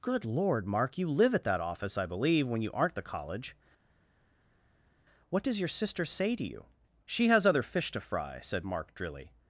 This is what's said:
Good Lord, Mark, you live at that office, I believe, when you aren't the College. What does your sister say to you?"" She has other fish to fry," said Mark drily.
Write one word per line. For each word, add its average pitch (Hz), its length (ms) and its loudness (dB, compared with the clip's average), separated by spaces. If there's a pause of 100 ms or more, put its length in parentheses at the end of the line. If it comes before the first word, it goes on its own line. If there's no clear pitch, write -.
Good 247 240 -2
Lord, 120 400 0
Mark, 104 320 0
you 180 100 0
live 208 280 4
at - 80 0
that 92 180 2
office, 87 340 -4
I 95 120 -2
believe, 131 400 2
when 113 160 0
you 107 80 -4
aren't 160 240 -2
the - 80 -6
College. 82 520 -8 (1800)
What 196 160 0
does 220 160 0
your 170 80 0
sister - 360 -2
say - 300 -2
to 214 80 -6
you?"" 60 220 -8 (400)
She 233 240 4
has 214 180 8
other 147 160 6
fish - 300 -2
to 104 80 -4
fry," 73 400 -4
said 95 240 -4
Mark 90 300 -4
drily. 73 360 -8 (180)